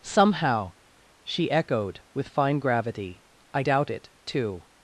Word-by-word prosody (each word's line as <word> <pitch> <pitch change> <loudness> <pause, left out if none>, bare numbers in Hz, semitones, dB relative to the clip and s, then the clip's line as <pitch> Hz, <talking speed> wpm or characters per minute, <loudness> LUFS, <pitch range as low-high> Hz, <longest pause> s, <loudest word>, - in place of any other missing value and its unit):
"Somehow," 130 - +4 0.5
she 165 -4 -1
echoed, 110 - 0
with 140 0 -4
fine 145 0 +2
gravity, 115 -8 -2 0.3
"I 140 - +1
doubt 140 +1 +3
it, - - -8 0.2
too." 105 - -3
135 Hz, 125 wpm, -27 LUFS, 105-145 Hz, 0.5 s, Somehow